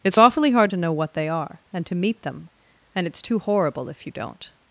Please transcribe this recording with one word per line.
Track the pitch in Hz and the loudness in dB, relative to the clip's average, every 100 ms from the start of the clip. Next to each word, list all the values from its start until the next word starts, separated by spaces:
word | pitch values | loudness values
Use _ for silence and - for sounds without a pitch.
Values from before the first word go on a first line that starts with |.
It's | 196 214 | 2 6
awfully | 240 311 302 | 6 6 2
hard | 240 208 | 4 2
to | 185 | 2
know | 165 | -2
what | 156 156 | -2 -2
they | - 156 | -4 -2
are, | 165 151 165 _ | -4 -6 -14 _
and | 180 170 | -10 -6
to | |
meet | 175 196 220 | -2 -2 -2
them | - 143 165 _ _ _ _ 190 | -8 -12 -18 _ _ _ _ -6
and | |
it's | 170 - | -6 -6
too | - 226 | -4 -2
horrible | - 208 160 127 127 | 0 0 0 -4 -10
if | 156 - | -12 -14
you | |
don't." | - - - - _ _ | -10 -12 -12 -20 _ _